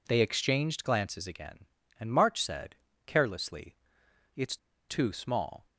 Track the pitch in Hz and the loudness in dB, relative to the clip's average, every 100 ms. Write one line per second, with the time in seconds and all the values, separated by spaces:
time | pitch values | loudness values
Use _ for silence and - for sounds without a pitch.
0 | - 120 107 - - 135 156 - - 113 | 4 4 4 2 2 2 2 -2 2 2
1 | 101 - 95 82 78 - - _ _ _ | 2 -6 -8 -8 -12 -14 -20 _ _ _
2 | 113 135 220 - - 71 - - _ _ | 0 4 4 2 -4 -4 -10 -16 _ _
3 | - 156 127 92 - - 85 _ _ _ | 0 2 2 -2 -8 -10 -14 _ _ _
4 | _ _ _ - 131 - _ _ _ - | _ _ _ -6 -6 -6 _ _ _ 0
5 | 123 - - 120 85 - _ | 0 -2 -4 -2 -2 -10 _